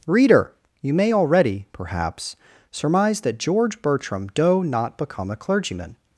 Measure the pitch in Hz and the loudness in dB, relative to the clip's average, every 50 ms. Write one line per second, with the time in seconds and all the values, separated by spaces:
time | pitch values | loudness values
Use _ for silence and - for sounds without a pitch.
0 | _ - 175 233 269 262 196 117 87 - _ _ _ _ _ _ - 135 147 170 | _ 2 4 4 6 8 6 6 6 0 _ _ _ _ _ _ -4 -2 0 0
1 | 202 226 226 208 175 139 160 185 170 117 98 98 98 _ - - - 80 92 90 | 0 2 2 0 2 2 2 2 2 2 -2 -6 -10 _ -14 -12 -10 -8 -4 -4
2 | 80 87 - - - - - _ _ - - _ _ _ - - - 160 170 190 | -4 -4 -6 -8 -14 -14 -14 _ _ -20 -20 _ _ _ -10 -4 -2 0 2 2
3 | 202 214 214 208 - 127 113 117 - 156 180 220 233 233 - - - 147 143 135 | 2 0 -2 -2 -4 -4 -4 -2 -4 -2 0 0 0 -2 -4 -4 -2 0 0 0
4 | - - 104 95 98 98 _ - 151 175 185 190 185 156 127 113 117 117 - - | -2 -6 -6 -6 -8 -4 _ 2 2 4 2 2 0 0 -2 -2 -2 -4 -6 -8
5 | 151 - - - 95 95 110 - - - 190 208 190 - 98 90 85 87 113 _ | -10 -8 -6 -8 -6 -6 -6 -8 -4 -2 -2 -2 -2 -4 -8 -8 -10 -12 -16 _
6 | _ _ _ | _ _ _